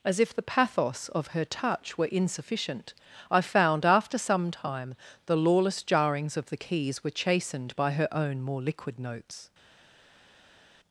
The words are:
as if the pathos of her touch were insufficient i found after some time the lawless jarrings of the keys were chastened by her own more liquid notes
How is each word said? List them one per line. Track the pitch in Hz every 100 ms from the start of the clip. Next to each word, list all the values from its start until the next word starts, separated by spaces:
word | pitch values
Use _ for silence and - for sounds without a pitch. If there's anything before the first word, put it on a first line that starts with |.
as | 208 185
if | 226
the | -
pathos | - - 254 - 127 127 -
of | 170 151
her | 165
touch | 156 - 247 180 - -
were | 160
insufficient | 185 180 - - 220 - 127 - - - - -
i | 180
found | 180 208 170 156
after | 170 196 - 254
some | - 190 175
time | - 147 131 127 127 - - -
the | 165
lawless | 160 180 190 185
jarrings | - 165 151 143 147 156
of | -
the |
keys | 151 - 170 139 135
were | 151
chastened | - 185 180 - 143 123
by | - 143
her | 143 156
own | 156 147 135
more | 131 135
liquid | 131 - - 120
notes | 123 117 - - - _ _ _ _ _ _ _ _ _ _ _ _ _ _